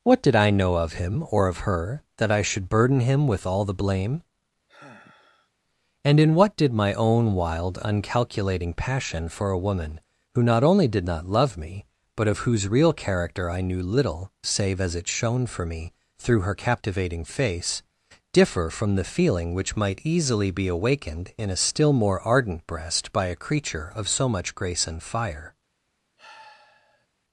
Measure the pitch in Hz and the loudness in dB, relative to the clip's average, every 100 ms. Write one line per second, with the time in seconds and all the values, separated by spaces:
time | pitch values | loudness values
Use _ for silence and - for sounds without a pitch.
0 | 240 254 151 110 104 101 90 85 82 - | 4 4 6 4 4 4 2 2 -2 -4
1 | 90 131 - 104 95 85 - 87 87 147 | -4 -4 -2 0 0 0 -4 -2 -4 -10
2 | _ - 107 107 - 107 90 110 123 135 | _ -4 0 0 0 -4 0 2 4 2
3 | 120 139 147 95 - 95 101 95 98 95 | 2 2 2 0 -2 -2 -2 -2 -2 -2
4 | 98 156 _ _ _ _ _ - - - | -2 -6 _ _ _ _ _ -20 -20 -20
5 | - _ _ _ _ _ _ _ _ _ | -20 _ _ _ _ _ _ _ _ _
6 | 143 147 156 160 208 - 147 110 101 - | 4 6 6 6 4 4 0 2 0 2
7 | 113 117 113 92 85 82 90 90 107 104 | 4 4 4 2 0 -2 -4 -4 -2 -2
8 | - 120 120 - 98 90 87 85 - 135 | 0 -2 -2 -2 -2 -2 -2 -4 -4 -4
9 | - 85 85 - 101 92 98 95 78 80 | -4 -6 -6 -4 -2 0 -2 -2 -4 -10
10 | _ _ _ 127 120 117 147 196 139 101 | _ _ _ 0 4 4 4 4 4 2
11 | 90 82 87 107 143 87 80 95 - _ | -2 -4 0 0 0 -2 -12 -12 -16 _
12 | _ - 107 104 - 113 98 120 165 151 | _ -2 0 0 0 0 2 4 4 2
13 | - 92 87 - 87 87 92 92 90 120 | -4 -2 -4 -4 -4 -2 -2 -2 0 0
14 | 113 82 95 _ - - 98 95 95 85 | 0 -4 -12 _ -4 -2 0 0 -2 -4
15 | - - 117 123 123 - 82 80 82 _ | -6 -2 -2 -2 -4 -4 -6 -6 -10 _
16 | _ _ - 117 95 95 - 120 110 95 | _ _ 2 2 2 -2 -2 -2 -2 -2
17 | 90 85 82 - 123 87 - - _ _ | -2 -4 -6 -2 -2 -2 -6 -8 _ _
18 | _ - _ - 190 92 82 - 107 98 | _ -20 _ 4 4 2 -4 -2 0 0
19 | 90 - 175 90 85 90 95 - 101 95 | 0 0 2 2 -2 -4 -4 -2 -2 -2
20 | 156 170 143 107 98 92 92 85 113 143 | -2 0 0 0 0 0 -2 0 0 0
21 | - 78 90 - 104 92 - - 151 135 | -4 -10 -12 -8 -6 -2 -2 2 4 4
22 | 101 92 110 127 113 80 - 82 85 - | 2 0 2 2 2 -6 -8 -12 -6 -6
23 | - 107 92 87 - 151 - - 78 - | -2 -2 -2 -6 -4 -4 -4 -10 -10 -8
24 | 101 - 131 98 - - 92 85 - 82 | -4 -2 0 -2 -4 -6 -6 -4 -4 -6
25 | - 117 113 76 - _ _ _ _ _ | -8 -6 -6 -8 -16 _ _ _ _ _
26 | _ _ 880 880 880 880 _ _ _ _ | _ _ -20 -20 -20 -20 _ _ _ _
27 | _ _ _ | _ _ _